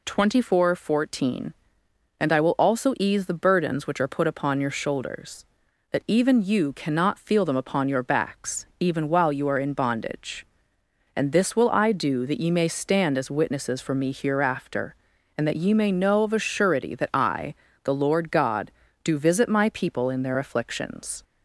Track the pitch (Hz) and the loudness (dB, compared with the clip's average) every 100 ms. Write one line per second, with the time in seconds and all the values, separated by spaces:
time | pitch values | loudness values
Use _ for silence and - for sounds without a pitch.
0 | - - 208 254 - 180 175 180 - 151 | -4 0 2 2 2 2 2 0 -2 -2
1 | 151 - 131 - - - _ _ _ _ | -2 -2 -2 -2 -10 -12 _ _ _ _
2 | _ _ 156 160 160 - 170 226 269 247 | _ _ 2 4 2 4 2 4 0 0
3 | 196 202 185 170 185 190 143 139 143 147 | 0 0 -2 0 2 2 0 -4 -6 -4
4 | 135 - 160 - 147 139 139 - 147 139 | -4 0 -2 0 -2 0 -2 -4 -4 -4
5 | - - - - _ _ _ _ _ - | -4 -10 -14 -20 _ _ _ _ _ -6
6 | - 220 254 254 190 214 143 - - 151 | 0 2 4 4 4 0 0 -2 -2 2
7 | 190 - - 214 170 131 - 143 135 135 | 0 0 0 2 2 0 0 -2 0 -2
8 | 123 131 - - - - - _ 180 165 | 0 0 0 -8 -10 -10 -12 _ -2 0
9 | 147 175 165 143 143 139 139 139 127 113 | 0 2 2 0 0 0 -2 0 0 0
10 | - - - - - _ _ _ _ _ | -4 -10 -12 -16 -18 _ _ _ _ _
11 | _ - 139 160 185 233 233 202 214 190 | _ -2 2 2 2 2 2 4 2 0
12 | 147 127 127 147 170 175 165 - - 196 | -2 -2 -2 -2 0 2 0 -2 0 2
13 | 170 131 127 143 160 143 - 131 - 135 | 2 0 -2 -2 -2 -2 -4 -6 -2 -2
14 | 135 135 139 139 139 127 - 104 104 - | -2 -4 -2 0 0 -2 -6 -8 -8 -14
15 | _ _ _ - 151 156 180 214 208 180 | _ _ _ -4 -2 0 0 2 2 0
16 | 196 208 214 214 - - 202 139 - - | 2 2 2 -2 -4 0 2 2 -2 -6
17 | 151 135 113 82 139 - _ _ - 139 | -2 0 0 -2 -8 -12 _ _ -4 0
18 | 143 160 165 170 127 107 95 _ _ _ | 2 0 2 2 2 0 -6 _ _ _
19 | - 151 160 180 240 214 208 - 185 - | -4 2 2 2 2 2 2 0 -4 0
20 | 127 131 131 131 131 120 - - - - | -2 -2 -2 -2 -2 -4 -4 -8 -8 -8
21 | - - _ _ | -12 -12 _ _